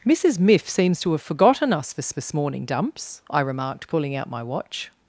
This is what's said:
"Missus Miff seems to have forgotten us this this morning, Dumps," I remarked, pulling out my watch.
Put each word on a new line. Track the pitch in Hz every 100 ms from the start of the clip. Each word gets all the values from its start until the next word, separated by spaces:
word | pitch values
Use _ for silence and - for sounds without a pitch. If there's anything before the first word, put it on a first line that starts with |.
"Missus | 233 320 359 190
Miff | 190 202 -
seems | - 180 175
to | 180
have | 156
forgotten | - 151 208 269 285
us | 165 131
this | - -
this | - -
morning, | 151 147 135 131
Dumps," | 135 233 - - - _
I | 147
remarked, | 135 131 131 - -
pulling | 165 143 139
out | -
my | 120
watch. | 117 147 - - - _